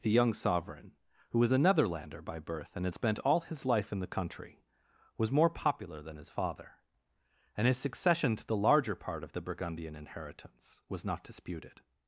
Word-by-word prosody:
The 110 - +1
young 120 0 +6
sovereign, 90 -5 -2 0.3
who - - -1
was 120 +1 +5
a 130 - +6
Netherlander 145 - +3
by 80 - -7
birth 80 -1 -8
and 90 - -3
had 90 - -1
spent 110 +1 0
all 145 +5 +4
his 160 -4 -9
life 115 -4 +2
in 100 - -2
the 90 - -4
country, 90 -3 -7 0.5
was 110 +1 +1
more 155 +4 +6
popular 140 - -2
than 80 0 -11
his 75 - -12
father; - - -5 0.7
and 110 +3 +3
his 130 -1 +5
succession 140 -1 +2
to - - -9
the 110 - 0
larger 110 +1 +4
part - - -7
of - - -16
the - - -4
Burgundian 80 -3 -6
inheritance 75 -2 -12
was - - -6
not - - -4
disputed. - - -8
110 Hz, 190 wpm, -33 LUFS, 85-135 Hz, 0.7 s, young